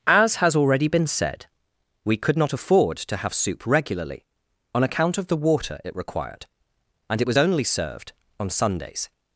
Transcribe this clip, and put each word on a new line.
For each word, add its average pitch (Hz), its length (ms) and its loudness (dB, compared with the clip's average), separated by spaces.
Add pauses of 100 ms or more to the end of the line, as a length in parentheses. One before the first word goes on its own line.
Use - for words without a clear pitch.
As 208 280 4
has 170 200 2
already 143 320 4
been 165 200 2
said, - 380 -4 (580)
we 107 140 0
could 147 200 0
not 156 160 2
afford 127 440 2
to - 200 -8
have 98 160 -6
soup - 320 -4
regularly 95 580 -2 (500)
on 123 100 2
account 160 340 0
of 185 100 -6
the 170 100 0
water 151 480 0
it 87 100 -10
required, - 500 -8 (640)
and 110 120 -2
it 117 60 2
was 120 140 0
only 156 280 2
served - 480 -6 (260)
on 98 120 -4
Sundays. 87 580 -4 (260)